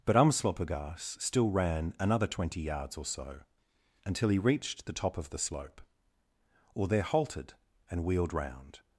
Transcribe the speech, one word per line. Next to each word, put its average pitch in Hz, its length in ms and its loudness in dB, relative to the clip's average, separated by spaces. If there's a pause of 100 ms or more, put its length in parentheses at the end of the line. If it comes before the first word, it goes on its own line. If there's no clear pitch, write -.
But 104 100 4
Umslopogaas 87 1040 2
still 117 280 2
ran 85 500 0
another 104 260 2
twenty 85 360 -4
yards 73 340 -6
or 76 100 -8
so 67 340 -10 (640)
until 101 240 2
he 98 80 6
reached 127 480 0
the - 80 -8
top - 240 -2
of 80 120 -8
the 80 80 -10
slope - 440 -8 (920)
or 98 140 0
there 104 140 4
halted 143 520 -2 (360)
and 87 140 -2
wheeled 87 280 2
round. 67 480 -6 (180)